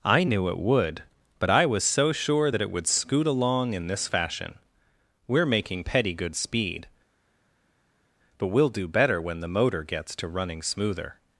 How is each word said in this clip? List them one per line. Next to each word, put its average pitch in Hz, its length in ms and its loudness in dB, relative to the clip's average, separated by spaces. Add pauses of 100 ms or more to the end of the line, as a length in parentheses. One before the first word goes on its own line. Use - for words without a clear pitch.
"I 120 200 4
knew 101 260 0
it 87 80 -4
would, 92 460 0 (360)
but 92 100 0
I 131 160 6
was 110 180 0
so 147 280 2
sure 151 400 0
that 113 120 0
it 101 100 -2
would 87 160 -4
scoot 147 400 0
along 127 460 2
in 87 140 -4
this 95 200 -4
fashion. - 540 -2 (720)
We're 156 180 2
making 101 380 0
petty 107 320 0
good 85 220 -6
speed, 92 520 -4 (1500)
but 147 100 -2
we'll 131 220 4
do 98 180 -4
better 98 340 2
when 85 180 -6
the 82 80 -6
motor 95 360 0
gets 78 340 -8
to 92 100 -8
running 85 340 -6
smoother." 98 600 -4 (180)